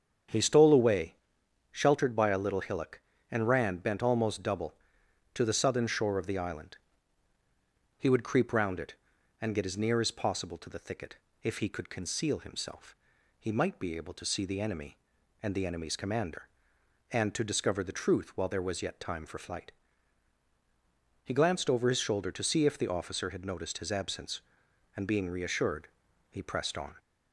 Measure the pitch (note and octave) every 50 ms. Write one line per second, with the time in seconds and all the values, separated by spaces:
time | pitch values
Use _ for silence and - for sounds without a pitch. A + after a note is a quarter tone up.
0 | _ _ _ _ _ - - A2 G#2 - - D3+ D#3 D#3 D3+ C3 A2+ A#2+ G#2 F2+
1 | D#2+ - _ _ _ _ _ _ _ _ _ _ _ _ - - - C#3+ D3 -
2 | D3+ B2+ A2+ A2 G#2+ G#2 G2 F#2+ G2 G2+ F#2+ F#2+ - - G#2 E2+ D#2 - - -
3 | _ _ _ _ _ _ B2 A#2 A2 A2+ C3 C3 A#2 G2+ F2+ E2+ F2+ A2 G#2 F#2+
4 | B2 B2 B2 A#2 A2+ A2 G2 G2+ F#2 A2 G2+ F2 E2+ D2 - _ _ _ _ _
5 | _ _ _ _ _ _ _ - B2 A2 G#2+ - - C3+ A#2+ B2 A#2 A2 - -
6 | A2+ G#2 G2+ G2 F2+ F#2+ G2 F#2 F2 F2 E2 D2+ D2 - - - _ _ _ _
7 | _ _ _ _ _ _ _ _ _ _ _ _ _ _ _ _ _ _ _ _
8 | - C#3 B2+ B2 A2+ - - C3 A#2+ - - A2 G#2 G2 F#2 E2+ C#2+ - - _
9 | _ _ _ _ _ _ _ _ A2+ A2 G#2 G#2 F#2+ F#2+ F#2 G2+ G#2+ A2+ A#2 A#2
10 | A2+ - - - - G#2+ F#2 - - F2 F2 E2 - - - E2+ - - F#2+ -
11 | - - - _ _ _ _ _ - A2+ - - A2 G2 - - F2+ - - -
12 | F2+ - - - - D3+ A#2+ E2+ - - - - - - - - - - - _
13 | _ _ _ _ _ _ _ _ - A2+ G#2+ A#2+ D#3 G3 - - G2 F2 D#2+ E2
14 | D2+ F2 F2+ - E2 - - - G2 F2+ G2 F#2+ G#2 A2 F#2+ D#2+ C#2+ D2 - _
15 | _ _ _ _ _ _ _ _ - G#2 F#2 G2 F#2+ F2 E2+ E2+ E2 D2+ - -
16 | - G2 G#2+ A#2 G#2+ E2+ - - - _ _ _ _ _ _ _ _ _ _ _
17 | _ _ - A#2+ A2 G#2 - - A2+ G#2 G2 - - A#2+ G2 G2+ F#2 F#2 - -
18 | - - F3+ G#2+ - - - - F#2+ F2+ G2+ F#2+ F2+ F#2 F2 - G#2 F2 - _
19 | - - F2 D#2+ D#2 - - - - - F2 F2 - - _ _ _ _ _ _
20 | _ _ _ _ _ _ _ _ _ _ _ _ _ _ _ _ _ _ _ _
21 | _ _ _ _ _ - B2+ C#3 D#3 F3 F#3 F3 - - B2+ A#2+ A#2+ B2 B2+ -
22 | - - G#2+ G2+ F#2 F#2 - - G2 - - D#3+ D3 C#3+ - - A#2+ F#2+ F2+ E2+
23 | - - - - G#2 F#2 E2+ F#2+ F#2 G2 F#2 E2+ E2 - - - E2+ D#2+ G#2 G2
24 | F#2+ F2+ - - D2+ - - - _ _ _ _ _ _ _ _ _ _ _ G#2+
25 | G2+ F#2+ G#2+ G#2 F#2+ F2 F2+ F2+ F2 F2 - - C#3 G2+ D2+ D#2 - - _ _
26 | _ _ _ _ _ _ - G2 F#2 - - F2 - - - E2+ D2 C#2+ - -
27 | _ _ _ _ _ _